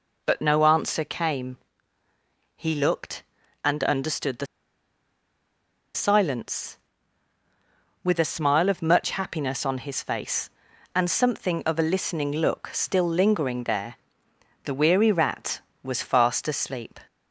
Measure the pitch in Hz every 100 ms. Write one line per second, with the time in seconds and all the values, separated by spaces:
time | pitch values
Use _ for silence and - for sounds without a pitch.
0 | _ _ - - 156 151 151 160 - -
1 | 156 - 165 139 127 127 _ _ _ _
2 | _ _ _ _ _ _ 160 151 143 180
3 | - - _ _ _ _ 143 147 - 139
4 | 147 - 143 120 139 _ _ _ _ _
5 | _ _ _ _ _ _ _ _ _ -
6 | - 208 175 123 - - - - _ _
7 | _ _ _ _ _ _ _ _ _ _
8 | 180 165 160 - 151 147 190 190 160 170
9 | - - - 160 135 135 135 135 143 131
10 | - 117 - - - _ _ _ - 180
11 | 180 - 247 - 185 170 - 160 160 180
12 | - 160 143 151 156 - - - - 185
13 | 175 170 202 202 135 123 120 104 107 -
14 | _ _ _ _ _ _ - 135 156 185
15 | 220 170 131 - - - _ _ 131 123
16 | - 127 120 - - 143 - 127 117 -
17 | - _ _